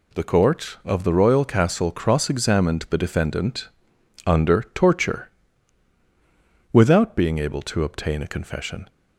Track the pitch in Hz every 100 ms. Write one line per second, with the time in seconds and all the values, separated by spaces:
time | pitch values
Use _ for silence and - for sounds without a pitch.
0 | _ - 82 90 107 165 - - - 92
1 | 92 85 107 135 139 98 87 - 87 -
2 | - 131 - 135 117 101 87 80 - -
3 | 87 87 78 85 95 - - _ _ _
4 | _ - - 82 80 92 - - 180 180
5 | - - - _ _ _ _ _ _ _
6 | _ _ _ _ _ _ _ 117 113 180
7 | 226 - 85 80 73 71 - 85 76 -
8 | - 76 71 - - - - - 95 _
9 | _